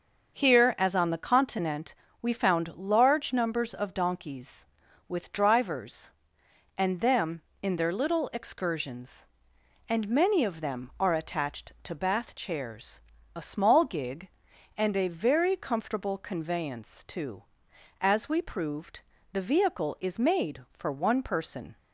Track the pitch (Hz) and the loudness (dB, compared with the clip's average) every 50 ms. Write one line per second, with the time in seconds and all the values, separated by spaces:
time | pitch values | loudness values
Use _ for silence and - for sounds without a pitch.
0 | _ _ _ _ _ _ _ - 277 269 247 240 240 254 - - 190 185 180 190 | _ _ _ _ _ _ _ 2 4 6 8 8 6 6 4 2 0 2 2 2
1 | 175 170 165 160 - - 247 262 277 - - 214 170 160 147 147 165 - - _ | 2 2 0 -2 0 4 4 4 4 2 -2 -4 -2 -2 -2 -4 -6 -12 -18 _
2 | _ _ _ _ - 240 233 - - 196 175 165 165 170 - - 190 196 208 220 | _ _ _ _ -4 -4 -2 2 2 2 4 2 0 -4 -8 -10 -2 2 4 6
3 | 247 269 294 311 285 - 262 247 233 226 220 233 240 - - - 202 190 180 196 | 6 6 6 2 0 -2 0 0 0 0 0 -2 -4 -4 -4 -6 -6 -4 -2 0
4 | 180 180 180 - - 156 139 131 147 - - - - _ _ _ _ _ _ _ | 0 0 0 -4 -8 -10 -10 -10 -12 -14 -16 -18 -20 _ _ _ _ _ _ _
5 | _ _ 180 175 - - - 202 202 208 220 247 240 190 156 127 101 120 - - | _ _ -6 -6 -6 -4 0 2 4 6 6 4 2 0 -4 -6 -6 -10 -14 -14
6 | - - _ _ _ _ _ _ _ _ _ _ _ _ _ - 190 185 185 175 | -16 -18 _ _ _ _ _ _ _ _ _ _ _ _ _ -2 0 0 0 0
7 | 220 254 269 226 170 156 165 165 _ _ _ _ - 196 185 165 165 170 180 214 | 2 2 4 2 2 0 -4 -8 _ _ _ _ -2 -2 0 2 0 0 2 0
8 | 269 320 339 330 294 - - - - - - - 190 175 165 151 - 143 120 123 | 0 2 2 0 0 -2 -6 -8 -8 -8 -6 -2 -2 -2 0 -2 -4 -6 -8 -10
9 | 123 - - - - _ _ _ _ _ _ _ _ _ _ _ _ - 226 226 | -12 -14 -18 -20 -20 _ _ _ _ _ _ _ _ _ _ _ _ -2 -2 -2
10 | 214 202 233 277 339 415 427 349 247 202 165 160 156 143 131 123 127 127 - - | 0 2 2 2 4 4 4 2 2 2 -2 -2 -4 -2 -2 -4 -6 -10 -4 0
11 | 190 185 165 156 156 - - 165 143 143 - - - - - - - - 165 147 | 2 2 2 0 -2 -2 -2 -2 -2 -2 -4 -8 -14 -14 -20 -16 -10 -10 -6 -2
12 | 190 185 196 226 240 - - - - - 170 147 131 117 110 - - - - - | 0 0 0 0 -2 -6 -12 -12 -6 -4 -4 -4 -4 -6 -8 -12 -12 -14 -14 -16
13 | - - - - - _ _ 165 - - - - 196 208 254 311 339 240 - 156 | -20 -20 -20 -20 -20 _ _ -12 -12 -8 -2 2 6 6 6 6 6 2 -2 -4
14 | 131 123 135 165 190 - _ _ _ _ - - - _ _ - 214 214 190 196 | -4 -4 -6 -10 -14 -18 _ _ _ _ -20 -20 -20 _ _ 0 0 2 2 2
15 | 185 180 170 165 196 240 285 320 349 370 381 - - - 247 220 - - - 202 | 0 0 -2 0 2 2 4 4 4 2 0 -2 -2 -2 -2 -2 -2 -4 -6 -2
16 | 196 202 196 190 - - 196 165 156 160 175 175 165 143 127 117 107 - - - | -2 -4 -4 -4 -6 -6 -4 -4 -2 -2 -2 -2 -2 -4 -6 -8 -10 -14 -16 -16
17 | - - - 190 151 131 101 98 - _ _ _ _ _ _ - - - _ _ | -14 -8 -6 -4 -4 -4 -6 -10 -14 _ _ _ _ _ _ -20 -20 -20 _ _
18 | - 196 202 220 - - 302 339 339 - - 196 165 151 147 151 170 - - - | 2 2 2 2 0 0 -2 -2 -2 -2 -4 -4 -2 -2 -4 -6 -8 -12 -18 -18
19 | _ _ _ _ _ _ - 196 185 190 277 349 415 359 - - 165 151 - _ | _ _ _ _ _ _ -6 -6 -2 2 2 2 2 2 0 -2 -4 -4 -4 _
20 | - 185 - 208 233 302 381 370 226 151 - 131 127 _ _ - - 160 139 139 | -4 -4 -2 0 0 2 2 2 0 -2 -6 -10 -16 _ _ -6 -6 -6 -4 0
21 | 160 208 240 262 254 - 196 160 160 - - 139 - - - _ _ _ | 0 2 2 0 0 -2 -4 -4 -4 -4 -10 -10 -12 -12 -18 _ _ _